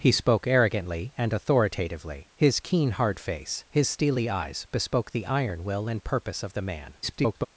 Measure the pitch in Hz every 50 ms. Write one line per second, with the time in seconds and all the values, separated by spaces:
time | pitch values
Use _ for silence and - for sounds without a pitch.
0 | - 135 113 - - 135 117 101 - 127 131 127 117 101 120 104 87 90 87 85
1 | 90 131 _ - 120 110 110 101 - - 143 127 110 98 - - 90 82 85 78
2 | - 80 71 71 - _ _ _ 151 139 117 - - - 180 170 151 127 98 -
3 | 123 107 95 - - - 85 73 71 - - - - _ - 147 139 - - -
4 | 151 143 135 127 113 117 101 92 78 71 67 - - - - - - - - 123
5 | 113 - - 120 92 - 135 139 135 107 87 82 87 101 98 101 107 117 117 104
6 | _ - 143 127 - 107 - - - 98 - 104 95 95 85 73 69 67 - _
7 | - - - - 139 113 - _ - _ _